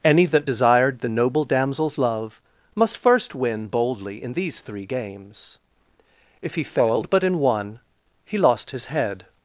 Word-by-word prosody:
Any 160 +3 +7
that 155 -3 +1
desired 125 -1 +3
the 120 - -3
noble 120 +6 +1
damsel's 135 +3 -1
love 110 -4 -2 0.4
must 225 +1 +1
first 250 0 +3
win 120 -5 -3
boldly 110 -2 -3
in 125 -1 -8
these 175 -3 -4
three 100 -2 -11
games. 100 -3 -9 0.8
If - - -7
he - - -1
failed 115 - 0
but 190 -1 +3
in 185 -3 +1
one, 110 -4 -1 0.5
he - - -4
lost - - +2
his - - -5
head. - - -4
125 Hz, 160 wpm, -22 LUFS, 110-150 Hz, 0.8 s, Any